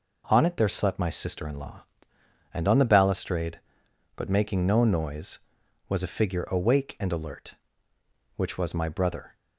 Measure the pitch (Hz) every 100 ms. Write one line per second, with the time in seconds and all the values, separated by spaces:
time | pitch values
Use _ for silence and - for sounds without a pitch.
0 | _ _ - 113 165 170 107 - 101 -
1 | 85 - - - 78 73 71 - _ _
2 | _ _ _ _ _ 82 87 120 123 101
3 | 95 95 - 85 82 - _ _ _ _
4 | _ - - 98 104 95 90 110 120 87
5 | 78 73 87 - _ _ _ _ _ 95
6 | 92 - 104 92 - 92 95 139 135 -
7 | 98 85 78 - - - _ _ _ _
8 | _ _ _ - 95 - 87 85 82 80
9 | 90 80 - _ _